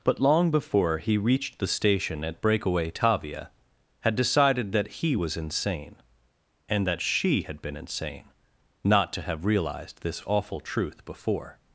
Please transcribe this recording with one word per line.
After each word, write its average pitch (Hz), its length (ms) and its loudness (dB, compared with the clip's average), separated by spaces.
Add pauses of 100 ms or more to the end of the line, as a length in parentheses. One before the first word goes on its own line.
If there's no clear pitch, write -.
But - 160 2
long 156 320 4
before 98 460 2
he 107 200 2
reached 123 420 0
the 95 80 -2
station 90 560 0
at 80 180 -6
Breakaway 90 480 2
Tavia 82 640 -2 (500)
had 113 140 0
decided 127 560 2
that 104 160 0
he 160 280 0
was 85 220 0
insane 78 600 -4 (720)
and 101 180 0
that 87 160 0
she 147 400 0
had 76 200 -10
been 73 140 -8
insane 73 500 -8 (580)
not 101 300 4
to 87 80 -6
have 80 220 -6
realized 78 580 -2
this 82 240 -6
awful 98 340 -2
truth - 460 -4
before. - 520 -6 (160)